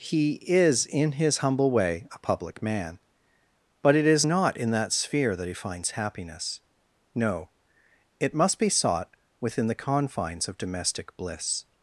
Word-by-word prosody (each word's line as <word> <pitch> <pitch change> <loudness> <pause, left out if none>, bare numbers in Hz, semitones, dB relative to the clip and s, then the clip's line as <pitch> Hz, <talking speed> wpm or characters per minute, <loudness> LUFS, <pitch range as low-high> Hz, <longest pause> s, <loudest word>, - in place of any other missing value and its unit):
He 150 -2 0
is 175 -9 +5
in 150 +1 +1
his 150 -1 +2
humble 135 -1 +2
way 90 -9 0
a - - -14
public - - -5
man, 100 -6 -4 0.9
but 140 0 +7
it 155 0 +4
is 155 -1 +7
not 175 +4 +2
in 115 -2 -2
that 110 -4 0
sphere 140 -9 +2
that 90 -1 -7
he - - -6
finds 90 -2 -5
happiness. 95 -7 -6 0.6
No, - - -1 0.7
it - - 0
must 170 +7 +3
be 215 - +4
sought - - +2 0.3
within 115 -1 -2
the 115 - -1
confines 135 -13 -2
of 100 -1 -11
domestic 90 -2 -4
bliss. - - -4
125 Hz, 155 wpm, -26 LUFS, 95-150 Hz, 0.9 s, but